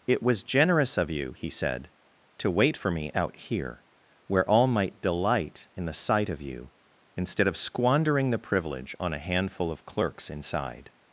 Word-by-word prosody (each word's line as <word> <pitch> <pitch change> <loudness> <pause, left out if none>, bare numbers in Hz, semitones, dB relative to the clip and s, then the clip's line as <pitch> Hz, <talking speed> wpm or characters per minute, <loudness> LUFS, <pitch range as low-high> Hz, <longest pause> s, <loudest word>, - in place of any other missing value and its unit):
"It 125 - +2
was 120 -5 +2
generous 150 0 +4
of - - +1
you," 70 -5 -4
he - - -8
said, 65 +1 -3 0.5
"to - - 0
wait - - +4
for 95 - -2
me 75 -3 -4
out - - -1
here, - - -6 0.4
where 95 -1 +2
all 120 +5 +6
might 105 -6 0
delight 90 -2 0
in 90 -2 -6
the 80 - -5
sight 105 +6 +2
of 85 - -5
you, 65 -2 -11 0.5
instead 90 0 +1
of - - -2
squandering 135 +1 +2
the 115 - 0
privilege 75 -9 -3
on 90 -3 -2
a 75 +2 -7
handful 90 -2 -1
of 75 - -14
clerks - - -2
inside." 70 -3 -5
90 Hz, 180 wpm, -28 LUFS, 75-120 Hz, 0.5 s, all